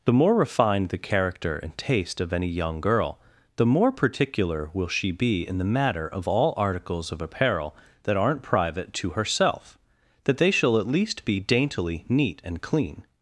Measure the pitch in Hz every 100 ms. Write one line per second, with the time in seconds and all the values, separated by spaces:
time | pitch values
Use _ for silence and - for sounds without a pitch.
0 | - 123 170 226 151 - 110 101 92 92
1 | - 101 92 - 87 76 80 - - 120
2 | 85 - 87 87 90 85 82 80 95 113
3 | 76 - - _ _ - 117 143 247 262
4 | 127 - 139 - 90 78 76 92 87 -
5 | 98 85 123 95 82 92 92 127 139 87
6 | 80 98 90 101 156 - 101 92 - 85
7 | 82 80 80 - 135 90 76 - - _
8 | - 98 110 147 - 104 85 80 76 -
9 | 92 110 107 - 190 - - - _ _
10 | _ _ - 131 175 - 131 110 101 156
11 | 214 - - 98 98 120 143 - 85 82
12 | - 131 123 - 87 82 - 156 82 -
13 | - _